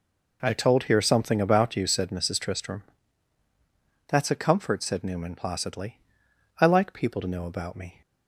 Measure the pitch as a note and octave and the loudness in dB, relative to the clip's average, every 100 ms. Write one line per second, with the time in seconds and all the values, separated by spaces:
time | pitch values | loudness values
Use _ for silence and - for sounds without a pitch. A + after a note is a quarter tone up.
0 | _ _ _ _ B2 A2 B2+ B2+ - G#2+ | _ _ _ _ -2 2 4 2 4 2
1 | - A#2+ - A2 G2 A2 A#2 - F#2 - | 4 2 2 0 4 4 4 0 -2 -2
2 | F2+ F2+ - - - F#2+ - F#2+ _ _ | -4 -4 -4 -4 -4 -6 -6 -12 _ _
3 | _ _ _ _ _ _ _ _ _ _ | _ _ _ _ _ _ _ _ _ _
4 | _ C#3+ - C#3+ - F#3+ - G2 - F2+ | _ 0 0 -2 2 0 0 -4 -2 -4
5 | F#2+ F2+ E2+ E2+ F2+ F2 - F2 G2+ _ | -4 -6 -8 -8 -8 -6 -8 -8 -12 _
6 | _ _ _ _ _ - E3 F3+ G3 - | _ _ _ _ _ 2 4 4 2 -4
7 | B2 G#2 F#2+ F2+ F2 F2 E2+ - F2 _ | -4 -4 -6 -6 -6 -8 -8 -10 -16 _
8 | _ _ | _ _